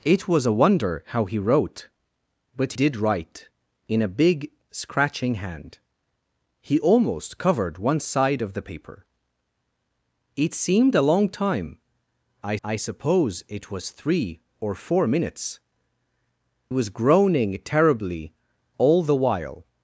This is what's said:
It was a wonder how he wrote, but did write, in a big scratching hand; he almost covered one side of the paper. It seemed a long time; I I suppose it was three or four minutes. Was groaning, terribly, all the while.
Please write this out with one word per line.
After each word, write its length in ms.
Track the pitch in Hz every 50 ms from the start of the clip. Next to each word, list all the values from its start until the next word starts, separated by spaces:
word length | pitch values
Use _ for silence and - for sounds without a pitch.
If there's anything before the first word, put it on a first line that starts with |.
| _
It 240 | 143 185 190 -
was 200 | - 170 151 120
a 40 | 120
wonder 520 | 107 107 139 196 208 160 113 92 82 73 _
how 180 | - - 120 107
he 120 | 90 110
wrote, 520 | 104 95 107 131 151 104 82 _ - - _ _ _ _ _ _ _ _ _ _ _ _ _ _
but 180 | 127 131 131
did 240 | - 120 135 151 139
write, 540 | 104 107 107 107 95 - _ _ - - _ _ _ _ _ _ _ _
in 160 | - 110 113
a 60 | 110
big 420 | 95 90 120 156 175 180 143 - - _ _ _ _
scratching 640 | - - - - - 139 143 143 - - 127 123 120
hand; 460 | 92 87 92 85 73 - 78 - _ _ _ _ _ _ _ _ _ _ _ _ _ _ _ _ _
he 180 | _ - 135 165
almost 580 | 147 165 208 247 220 127 90 78 - - -
covered 400 | _ - 180 180 120 95 85 76
one 220 | 87 98 123 156 151
side 400 | - - - 139 135 135 143 123
of 140 | 113 98 98
the 80 | 101
paper. 440 | 92 - 90 76 _ - - - _ _ _ _ _ _ _ _ _ _ _ _ _ _ _ _ _ _ _ _ _ _ _ _ _ _ _
It 160 | - 151 165 -
seemed 420 | - - - 180 214 254 269 233
a 60 | 165
long 260 | 139 143 160 196 208
time; 520 | 190 - - 202 202 170 104 82 73 - _ _ _ _ _ _ _ _ _ _ _ _ _
I 140 | - 101 107 98
I 140 | - 107 110
suppose 720 | 107 - - 101 _ - 143 180 190 156 110 90 - -
it 240 | _ 104 98 - -
was 200 | 101 92 - -
three 500 | - - - 139 175 180 120 87 80 _ _ _ _ _
or 160 | 113 104 98
four 320 | - - - 165 185 165
minutes. 540 | 113 123 170 143 - _ - - - - - _ _ _ _ _ _ _ _ _ _ _ _ _ _ _ _ _ _ _ _ _ _
Was 220 | 127 131 117 104
groaning, 680 | 101 - 113 135 160 190 202 196 175 139 113 101 95 95 _
terribly, 680 | - 147 156 160 160 139 110 104 90 87 80 78 78 _ _ _ _ _ _ _ _ _
all 260 | - 117 143 160 180
the 140 | 165 147 147
while. 480 | 131 131 127 104 90 78 67 69 85 - _ _ _